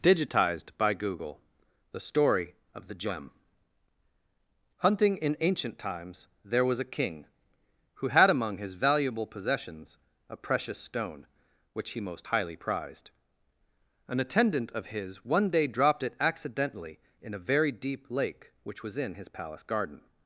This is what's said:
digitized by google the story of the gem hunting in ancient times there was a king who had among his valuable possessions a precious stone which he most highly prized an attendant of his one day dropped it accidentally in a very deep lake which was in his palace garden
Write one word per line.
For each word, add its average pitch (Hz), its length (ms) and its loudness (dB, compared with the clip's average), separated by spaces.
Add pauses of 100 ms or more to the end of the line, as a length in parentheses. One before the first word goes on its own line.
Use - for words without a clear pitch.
digitized 120 760 4
by 104 160 4
google 87 460 -4 (500)
the 95 80 -8
story 110 560 2 (180)
of 95 140 -12
the 104 80 -10
gem 85 340 -6 (1500)
hunting 202 400 4
in 151 220 0
ancient 170 380 0
times 90 500 -8 (160)
there 120 220 2
was 127 140 2
a 127 120 -6
king 82 360 -4 (680)
who - 120 -4
had 170 240 8
among 113 260 0
his 98 160 -6
valuable 127 540 2
possessions 95 720 -6 (280)
a - 80 -10
precious - 440 -2
stone 85 480 -6 (460)
which - 180 -6
he 117 100 -4
most 90 260 -8
highly 92 300 0
prized 80 560 -6 (960)
an 127 140 0
attendant 151 500 2
of 110 240 -6
his 95 300 -8
one 185 260 2
day 160 160 4
dropped 135 380 2
it 123 160 -4
accidentally 123 800 -4 (200)
in 107 140 -8
a 92 100 -10
very 143 280 2
deep 131 360 -6
lake 123 440 -4 (100)
which - 220 -10
was 107 120 -8
in 117 200 -4
his 98 140 -12
palace 78 340 -10
garden 95 380 -4 (240)